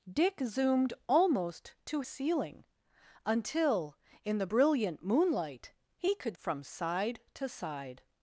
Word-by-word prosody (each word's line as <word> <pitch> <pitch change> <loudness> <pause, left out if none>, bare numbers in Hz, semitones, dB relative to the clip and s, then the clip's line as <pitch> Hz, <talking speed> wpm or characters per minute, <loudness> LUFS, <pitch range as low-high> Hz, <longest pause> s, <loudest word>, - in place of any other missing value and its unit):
Dick 355 - +2
zoomed 260 +1 +2
almost 265 - +3
to 300 -1 -2
ceiling, 290 +6 -2 0.6
until, 220 - +1 0.3
in 210 0 0
the 195 - 0
brilliant 220 - +3
moonlight, 200 - +1 0.2
he 385 +3 +1
could 230 - -6
from 145 -3 -4
side 180 - -3
to 270 - -4
side. 140 - -8
230 Hz, 115 wpm, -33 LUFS, 175-290 Hz, 0.6 s, almost